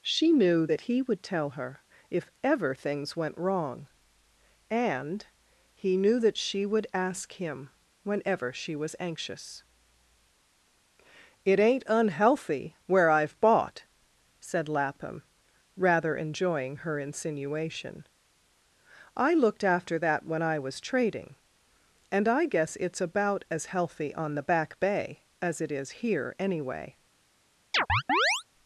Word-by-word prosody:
She 325 0 +4
knew 175 - +6
that 160 -1 0
he 245 +2 +1
would 220 -8 -2
tell 155 -6 -3
her 65 - -10 0.3
if 175 - -4
ever 270 - +2
things 145 +2 -5
went 155 -3 -4
wrong, 170 -6 -2 0.8
and 205 - -2 0.5
he 190 -2 0
knew 215 +6 +4
that 215 -3 +4
she 200 0 -1
would 215 +2 0
ask 185 -1 -3
him 145 -8 -8 0.3
whenever 190 -10 -2
she 155 +4 -6
was 155 +2 -5
anxious. 170 -3 -8 1.8
"It 195 +1 +5
ain't 235 +4 +5
unhealthy 220 - +2
where 180 -3 +6
I've 155 -1 +3
bought," 220 0 +4 0.6
said 165 -4 -3
Lapham, 140 -2 -4 0.5
rather 165 -4 +3
enjoying 155 -4 -2
her 155 -3 -4
insinuation. 150 +2 -6 1.1
"I 345 - +4
looked 220 -9 +3
after 175 -2 +2
that 160 -3 +1
when 160 0 -3
I 160 -2 0
was 135 0 -7
trading; 245 -6 -1 0.8
and 200 +3 +2
I 295 +9 +4
guess 160 - 0
it's 180 0 -4
about 200 +2 0
as 160 -2 -3
healthy 170 -5 -3
on 155 -2 -4
the 145 - -3
Back 160 0 0
Bay 185 -5 -1 0.2
as 170 -2 -2
it 155 -2 -4
is 135 -2 -5
here, 225 -4 -1
anyway. 170 -9 -4
175 Hz, 125 wpm, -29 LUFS, 150-200 Hz, 1.8 s, knew